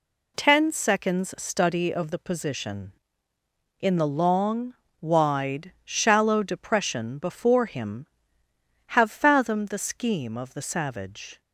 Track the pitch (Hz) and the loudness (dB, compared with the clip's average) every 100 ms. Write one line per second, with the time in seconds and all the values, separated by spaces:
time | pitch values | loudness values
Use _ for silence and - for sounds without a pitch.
0 | _ _ _ - - 285 320 - - 196 | _ _ _ 0 4 4 4 0 0 0
1 | 196 180 190 - - - 175 175 175 - | 0 -2 -4 -10 -6 0 0 2 -2 -4
2 | 160 165 - 170 156 127 107 101 98 _ | -6 -8 -6 -4 -4 -6 -8 -8 -10 _
3 | _ _ _ _ _ _ _ _ 196 175 | _ _ _ _ _ _ _ _ 0 2
4 | 151 143 175 185 202 226 247 - _ _ | 0 2 2 2 0 -4 -8 -14 _ _
5 | 160 165 151 139 135 143 180 _ - - | 2 4 4 2 -2 -6 -10 _ -8 0
6 | - 214 220 214 190 - - 214 - 123 | 4 4 4 2 -2 -6 0 0 0 -4
7 | 113 139 175 - 240 247 233 127 107 110 | -6 -6 -6 0 2 4 2 -4 -6 -8
8 | 151 _ _ _ _ _ _ _ _ 247 | -12 _ _ _ _ _ _ _ _ 2
9 | 220 - 294 285 240 214 208 202 - - | 2 4 4 4 2 -2 -4 -6 -6 -4
10 | 240 190 120 113 131 190 - 180 143 117 | -2 -2 -4 -8 -8 -10 -6 -4 -4 -6
11 | 95 104 - - _ | -10 -12 -18 -20 _